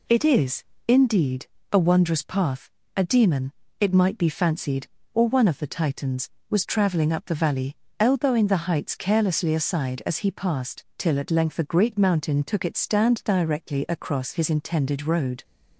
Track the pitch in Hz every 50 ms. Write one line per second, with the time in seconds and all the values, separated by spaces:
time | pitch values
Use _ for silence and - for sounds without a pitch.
0 | _ _ 233 226 - 311 285 190 135 131 - - _ _ - - _ - 247 262
1 | 269 226 220 190 151 131 131 127 - _ _ - - _ - 190 165 175 180 180
2 | 180 160 165 151 - - - 196 180 143 131 - - _ _ _ _ _ _ -
3 | 180 - 254 254 233 185 147 135 131 135 _ - - - _ _ 208 190 180 185
4 | 180 190 - - 175 160 - - 180 165 156 - - 147 135 135 - _ - -
5 | - _ _ 226 233 226 254 262 240 185 143 - 151 143 - - 165 143 139 -
6 | 143 131 127 127 - - - - _ _ 208 202 - - - 220 208 196 180 170
7 | 156 151 165 - _ - 165 151 170 151 139 131 131 135 - _ - - _ _
8 | 214 247 269 254 - 269 247 233 214 190 196 170 165 180 175 147 - - - _
9 | - 190 208 220 214 196 165 - - 160 156 160 - - - 156 135 127 127 120
10 | - - 165 - - 196 - - - 185 151 131 127 - - - _ _ _ -
11 | - 175 143 139 139 - 165 165 160 156 - - 151 _ - 170 208 240 - 208
12 | 196 190 175 156 - - 143 143 143 - - 196 - 165 - - - - - 208
13 | 220 240 240 - _ - 190 185 170 160 151 151 _ - 147 139 139 - 170 -
14 | - - 151 131 131 - - - 160 - 156 151 _ - 175 156 139 131 143 139
15 | 147 151 165 170 139 127 123 - - _ _ _ _ _ _